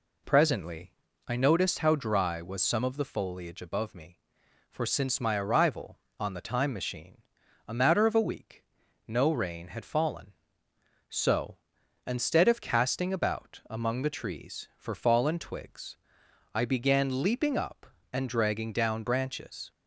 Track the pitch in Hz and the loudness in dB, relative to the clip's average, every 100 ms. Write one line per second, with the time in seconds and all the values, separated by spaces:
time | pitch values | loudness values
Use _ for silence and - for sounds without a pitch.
0 | _ _ - 143 160 113 80 82 85 _ | _ _ 2 4 4 0 -4 -10 -12 _
1 | _ _ - 120 135 165 185 - 156 156 | _ _ -6 2 4 4 2 2 2 2
2 | 113 104 90 85 85 98 - 110 127 135 | 2 2 2 -2 -6 -4 -2 0 -2 -2
3 | 139 107 95 90 85 85 87 101 110 87 | -4 -2 -2 -4 -8 -10 -4 -4 -4 -8
4 | 85 _ _ _ _ _ _ - 117 - | -18 _ _ _ _ _ _ -6 -2 0
5 | 135 - 113 104 101 127 165 98 - - | -2 0 0 0 2 2 2 0 -12 -16
6 | _ _ 104 90 - 123 143 107 - 82 | _ _ -4 -4 -4 0 0 -2 -6 -10
7 | - - _ _ _ _ - 120 135 180 | -14 -20 _ _ _ _ -8 2 4 4
8 | 220 226 185 92 - - _ _ _ _ | 4 4 0 -4 -10 -20 _ _ _ _
9 | - 117 147 143 90 85 87 107 - 151 | -2 2 2 2 -2 -4 -8 -10 -2 0
10 | 160 85 90 _ _ _ _ _ _ _ | 0 -2 -12 _ _ _ _ _ _ _
11 | _ - - 95 - - _ _ _ _ | _ -2 2 2 0 -12 _ _ _ _
12 | - 123 - 160 196 233 - 117 127 - | -6 -4 2 4 4 2 0 2 2 -2
13 | 180 185 98 78 - - - 117 113 120 | -2 0 0 -2 -8 -20 -10 -2 -2 0
14 | 147 - 107 82 - - - _ - 104 | -4 -4 -6 -6 -10 -14 -14 _ -8 0
15 | 120 117 135 151 - 76 - - - - | 4 4 4 -2 -6 -8 -10 -16 -16 -18
16 | _ _ _ _ _ 107 120 127 131 135 | _ _ _ _ _ -2 0 2 4 2
17 | 139 131 165 240 294 233 85 - - _ | 2 0 0 0 0 0 -4 -10 -20 _
18 | _ 131 131 120 107 107 113 107 113 113 | _ -4 -2 2 2 0 -2 0 0 0
19 | 110 127 131 - - - - _ | 0 0 0 -6 -12 -14 -16 _